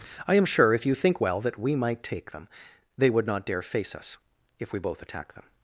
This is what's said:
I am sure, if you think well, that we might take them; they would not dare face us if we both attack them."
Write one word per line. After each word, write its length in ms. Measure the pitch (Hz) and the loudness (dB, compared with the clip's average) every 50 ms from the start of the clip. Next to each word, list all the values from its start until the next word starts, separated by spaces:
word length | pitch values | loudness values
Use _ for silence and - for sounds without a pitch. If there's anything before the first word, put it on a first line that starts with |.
| - - - - - | -20 -20 -18 -12 -2
I 80 | - 185 | 2 4
am 100 | 202 190 | 4 4
sure, 280 | - - - 127 110 113 | 2 4 6 6 6 6
if 120 | 117 - | 2 2
you 100 | 135 135 | 0 0
think 260 | - - 185 180 - | 2 2 2 2 2
well, 200 | 107 92 90 101 | 0 0 0 0
that 160 | 113 123 - | -2 -4 -4
we 180 | - 104 135 151 | -2 -2 -2 0
might 280 | 135 120 117 117 117 - | 0 0 -2 -2 -4 -6
take 280 | - - 85 - - | -8 -8 -8 -8 -12
them; 160 | - 78 78 _ - - - - - _ _ _ _ | -14 -16 -16 _ -20 -20 -20 -20 -20 _ _ _ _
they 120 | - 131 131 | 2 4 4
would 160 | 110 113 110 | 4 4 2
not 200 | 110 104 98 95 | 2 -2 -2 -2
dare 160 | - 95 90 | -2 -2 -2
face 320 | 90 - - 117 95 - - | -4 -2 -4 -4 -4 -4 -8
us 220 | - - - - _ _ _ _ _ _ _ _ | -10 -10 -12 -12 _ _ _ _ _ _ _ _
if 140 | _ - - | _ -10 -6
we 80 | - 101 | -6 -4
both 220 | 87 92 80 - | -4 -4 -6 -6
attack 320 | - - - 85 73 - - | -12 -12 -12 -12 -12 -12 -18
them." 100 | - - _ _ _ | -20 -20 _ _ _